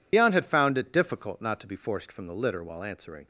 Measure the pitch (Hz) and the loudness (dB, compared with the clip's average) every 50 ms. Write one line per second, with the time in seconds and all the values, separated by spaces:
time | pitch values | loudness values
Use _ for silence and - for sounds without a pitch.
0 | _ _ - 220 233 233 185 180 - - - 151 139 139 135 131 117 - - 165 | _ _ 4 6 6 6 4 2 2 4 4 4 4 4 2 0 -2 2 2 0
1 | 175 - 120 - - 104 92 - 104 113 107 - - 95 98 - - 117 104 90 | 2 2 -4 -8 -8 -10 -10 -6 -4 -4 -4 -6 -6 -12 -12 -8 -6 -6 -6 -6
2 | - - - - 92 85 85 101 127 123 95 87 85 82 82 82 95 104 92 - | -6 -10 -14 -14 -12 -10 -6 -4 -4 -2 -4 -4 -10 -10 -10 -10 -10 -10 -10 -12
3 | - 87 80 76 73 | -14 -16 -16 -16 -16